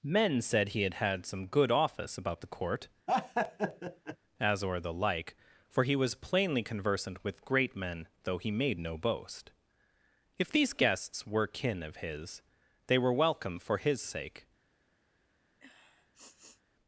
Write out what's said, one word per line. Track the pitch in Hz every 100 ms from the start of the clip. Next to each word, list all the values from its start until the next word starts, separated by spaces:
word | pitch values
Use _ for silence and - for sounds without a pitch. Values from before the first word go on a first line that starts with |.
Men | 135 196 214 131
said | - 110 101
he | 110
had | 98
had | - 104 95
some | - 95
good | 95 147 131
office | 123 156 - - -
about | 90 85
the | -
Court, | - 87 101 - _ - - - 240 - - 190 - 175 - - - _ _
as | 107 101
or | 98 90
the | 85
like, | 85 104 85 - - _ _ _
for | -
he | 127 139
was | 131
plainly | - - 185 196 131
conversant | 110 107 101 98 - 90
with | 104 -
great | - 131 127
men, | 98 90 85 80 _
though | - 90
he | 110
made | 104 143 90
no | 82 80
boast. | 117 73 - - - _ _ _ _ _ _ _ _ -
If | 180
these | 302 285
guests | - 123 95 - - -
were | 107 107
kin | - 127 92
of | 78 -
his, | 87 76 78 - _ _ _ _ -
they | 127
were | 127
welcome | 123 160 147 95 82
for | - -
his | 147 135
sake. | - - 69 - _ _ _ _ _ _ _ _ _ _ _ _ - - - _ _ _ - _ - _ _ _